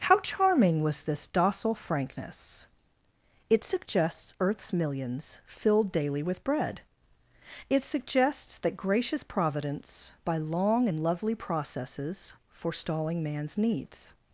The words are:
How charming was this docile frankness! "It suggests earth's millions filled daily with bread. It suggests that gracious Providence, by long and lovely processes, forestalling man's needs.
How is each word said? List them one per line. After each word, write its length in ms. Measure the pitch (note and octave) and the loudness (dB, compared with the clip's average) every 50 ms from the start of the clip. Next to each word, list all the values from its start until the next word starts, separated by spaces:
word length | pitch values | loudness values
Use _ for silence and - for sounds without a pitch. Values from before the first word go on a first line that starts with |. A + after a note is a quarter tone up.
| - | 6
How 120 | - F#4+ | 4 4
charming 640 | G#4 - - - - F#4+ F#4+ F#4 D4+ G#3 F3 E3 D#3 | 4 4 -4 -2 2 2 4 4 4 4 4 4 2
was 220 | D#3 D3+ D3 - - | 0 0 -2 -2 -4
this 240 | - D3+ - - | -4 -4 -4 -6
docile 480 | - - F#3 E3+ G3 G3 - - A3 A3+ | -2 0 2 2 2 0 0 -2 -4 -4
frankness! 920 | - - - E3 C#3 C3+ B2 - - - - - - - - - - - _ _ _ _ _ _ _ _ _ _ _ _ _ _ _ _ _ | -4 -4 -4 -2 -2 -2 -6 -8 -12 -12 -10 -10 -10 -10 -8 -10 -10 -12 _ _ _ _ _ _ _ _ _ _ _ _ _ _ _ _ _
"It 160 | A3+ G#3+ - | 2 2 4
suggests 680 | - - F4+ - - - F#3+ D#3+ E3+ - - - - - _ | -2 -2 -2 -2 0 2 2 2 2 0 -6 -10 -12 -2 _
earth's 320 | F#3 F#3 G#3+ - - - | 2 2 2 0 -4 -2
millions 720 | - E3+ E3 D3 C#3 C3+ C3+ A#2+ B2 C3+ - - - - _ | 0 0 0 0 -2 -2 -2 -4 -4 -4 -6 -8 -12 -12 _
filled 480 | - - - - G#3+ G#3+ G#3+ A3+ F#3+ | -18 -18 0 2 4 6 6 4 4
daily 300 | - E3 D3 C#3+ C#3+ D3 | 2 0 0 2 0 0
with 200 | D3 F3 F3+ - | 0 -2 -4 -2
bread. 380 | _ - D4 D4+ E3+ A#2+ F#3+ - - _ _ _ _ _ _ _ _ _ _ _ - - - - - | _ 0 0 0 0 -2 -4 -8 -14 _ _ _ _ _ _ _ _ _ _ _ -20 -18 -18 -18 -2
It 160 | _ C4 C#4 C4 | _ 2 2 2
suggests 720 | - - C#4 - - - C4 B3+ C#4 C#4+ - - - - - | 0 -4 -4 -4 2 4 4 4 4 2 -2 -6 -6 -8 -2
that 180 | - E3+ - | -2 -2 -2
gracious 460 | - - F#3+ G3 A#3 A#3+ - D#4 C#4+ - | 0 0 2 2 2 2 0 -2 -4 -4
Providence, 920 | - - G#3 F3 D#3 C#3 D3 C#3 C#3+ C#3+ - - - - - - - - _ _ | -2 0 2 2 2 2 0 -2 -2 -4 -4 -6 -10 -10 -10 -10 -12 -14 _ _
by 140 | F3+ E3 | -2 0
long 500 | D#3+ D#3 D#3 D#3+ F3 F#3+ G#3 A3 B3 B3 | 0 -2 -2 0 2 2 4 4 4 4
and 160 | A3 D#3 D#3 | 2 2 2
lovely 320 | D#3 E3 F3 E3+ G#3+ A3 A3+ | 2 2 2 2 0 -2 -2
processes, 1000 | A3+ - - E3+ D#3 C#3 - - C#3 B2+ - - - C#3 D3+ G3 - - - - _ _ _ | -2 -2 -2 -2 -2 -2 -2 -4 -6 -6 -6 -6 -6 -6 -6 -6 -6 -10 -12 -14 _ _ _
forestalling 720 | _ - - E3+ D#3 - - - D#3+ D#3+ D#3 D#3+ E3+ E3+ D#3+ | _ -4 -4 -2 -2 -2 -2 -2 0 0 0 -2 -2 -2 -2
man's 340 | D3+ D3 D3 D3+ D3+ - | -2 -2 -4 -4 -4 0
needs. 580 | G#3 G#3+ A#3 G#3+ C#3 - - - - - - - _ _ _ | 0 2 2 2 0 -4 -6 -10 -12 -12 -12 -14 _ _ _